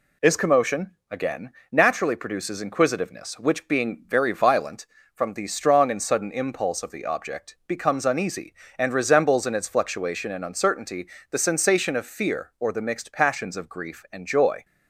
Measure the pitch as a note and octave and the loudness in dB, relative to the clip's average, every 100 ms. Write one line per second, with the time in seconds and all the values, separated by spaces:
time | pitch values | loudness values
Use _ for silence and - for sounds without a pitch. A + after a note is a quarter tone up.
0 | _ _ D3+ - F3 C3+ A#2 D3 F#3+ _ | _ _ 2 4 4 4 4 -2 -6 _
1 | _ G2 F2+ C#2 A#2+ - _ C#3 G#3 - | _ -6 -4 -6 -12 -20 _ 2 2 2
2 | D#3+ A#2+ G#2+ G2+ - G2+ G#2 - D#3 A2 | -4 -4 -4 -6 -6 -8 -8 2 2 2
3 | F#2 A1 - - B2 E3 _ C#3 A#2 - | -6 -8 -14 -2 0 -2 _ -2 -2 -6
4 | _ B2 C3+ F#2+ A2+ B2+ D2 F#2 - _ | _ 0 0 4 4 4 -2 -14 -20 _
5 | _ _ A2+ G#2 G2+ - D3+ C#3+ C3+ G#2+ | _ _ -4 -4 -8 0 4 6 6 0
6 | - A#2 G2+ A#2 C3 - F#2+ E2+ - D2+ | 0 0 0 -6 -6 -4 -4 -4 -8 -8
7 | B1+ D#2+ - C#2 - - - E3+ D#3+ C3+ | -6 -6 -6 -12 -14 -20 -10 -2 0 0
8 | C3 C3 F#3+ - - _ - - B2+ C3 | 0 0 -4 -6 -14 _ -20 -4 0 0
9 | B2 D3+ D3+ C3 A#2+ G#2+ - B2 G2 G#2 | 6 6 6 2 2 -4 0 0 0 -4
10 | F2 F2 A2 F#2 F2 F#2 G3 - A#2 F2+ | -4 -4 -6 -6 -8 0 0 0 -8 -10
11 | F2 - _ C3+ - E3 - F#3 - C3 | -10 -18 _ -2 0 2 2 2 2 -4
12 | - - F#3+ F#2+ - _ A#2+ A2 A2 A2+ | -6 -4 -2 -2 -6 _ -4 -2 -4 -6
13 | - - D3 - G2+ F#2+ E2+ F#2 E2 - | -8 0 0 2 -8 -8 -10 -10 -10 -12
14 | _ G2 F2+ C#3 B2+ - _ _ | _ -14 -2 2 2 0 _ _